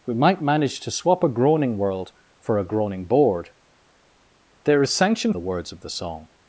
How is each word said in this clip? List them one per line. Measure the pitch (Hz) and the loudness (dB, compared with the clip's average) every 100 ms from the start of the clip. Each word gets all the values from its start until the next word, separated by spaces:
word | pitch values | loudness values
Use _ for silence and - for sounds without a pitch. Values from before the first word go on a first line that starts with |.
We | - | -4
might | 117 156 196 | 2 2 2
manage | 143 151 139 - | 0 0 0 -4
to | - | -8
swap | - 170 180 | -4 0 2
a | 160 | 0
groaning | 113 135 156 135 104 | 2 2 2 0 0
world | 98 92 92 _ _ _ | -2 -2 -8 _ _ _
for | - 104 | -2 -2
a | |
groaning | 90 107 104 95 | 0 -2 -2 -4
board. | 90 127 139 90 85 _ _ _ _ _ _ _ _ _ _ _ | 0 4 4 0 -8 _ _ _ _ _ _ _ _ _ _ _
There | - 147 | 2 4
is | 135 | 2
sanction | - 185 220 233 | 2 2 2 0
the | 92 | -2
words | 90 90 85 | -4 -6 -6
of | 80 | -14
the | 85 | -12
song. | - 87 80 80 _ | -10 -10 -10 -16 _